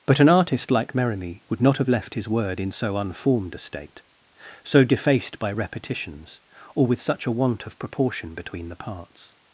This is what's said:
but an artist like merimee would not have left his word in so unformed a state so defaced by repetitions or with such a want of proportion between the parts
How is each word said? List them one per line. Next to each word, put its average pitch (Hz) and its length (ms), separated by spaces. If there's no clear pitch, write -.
but 135 140
an 147 100
artist 170 420
like 120 240
merimee 101 540
would 110 120
not 135 160
have 135 100
left 123 280
his 107 120
word 107 320
in 95 120
so 101 260
unformed 101 580
a - 40
state - 420
so 139 200
defaced 127 560
by 104 120
repetitions 92 880
or 135 120
with 120 160
such - 240
a 123 60
want 120 340
of - 120
proportion 120 560
between 85 360
the 85 60
parts - 600